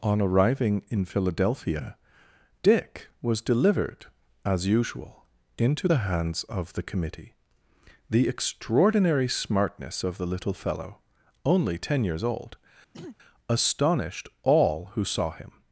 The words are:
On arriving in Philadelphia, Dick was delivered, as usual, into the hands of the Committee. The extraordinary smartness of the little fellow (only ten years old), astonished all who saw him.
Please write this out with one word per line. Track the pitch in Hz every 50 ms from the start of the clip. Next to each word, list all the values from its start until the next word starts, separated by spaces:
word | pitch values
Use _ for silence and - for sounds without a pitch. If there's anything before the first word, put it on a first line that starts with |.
| -
On | 107 104 104
arriving | 101 92 92 95 95 110 135 135 131 107 104 101 - _
in | 120 101 92
Philadelphia, | - - 104 95 92 82 82 92 104 135 - - - 78 76 67 - - _ _ _ _ _ _ _ _ _ _ _ _ _ -
Dick | 185 233 196 - - _ - - - _ _
was | - 117 113 107
delivered, | - - 120 117 147 202 196 123 87 - - _ - - _ _ _ _ _ _ _
as | 101 95 90 87
usual, | 98 104 117 117 - - - - - - - _ _ _ _ _ _ _ -
into | 117 127 147 - -
the | 175 165 127 101
hands | 98 90 85 82 82 82 - -
of | - 117 98 85 - -
the | 90 85
Committee. | - - 95 82 80 - - - - _ _ _ _ _ _ _ _ _ _ _ - - _ _
The | _ - 117 -
extraordinary | - - - - - - _ - - 113 131 175 214 208 208 190 175 151 139 131
smartness | 123 - - - - 110 98 101 90 - - 67 65 - - -
of | 92 87
the | - 90
little | 87 90 90 - 104 95
fellow | - - - 80 87 - 87 101 _ _ _ _ _ _ _ _ _ _
(only | 135 180 190 147 95 85 87
ten | - - 147 135 113
years | 90 80 82 104
old), | 120 117 - - - - _ _ _ _ - - _ _ - 339 320 226 _ - - _ _ _
astonished | - 120 117 - - - - 143 160 175 160 85 85 - - - - _ _
all | - 131 147 160 135 87 78 80 87 92 -
who | 113 98
saw | - - - 87 80 -
him. | - - 50 _ _ _ _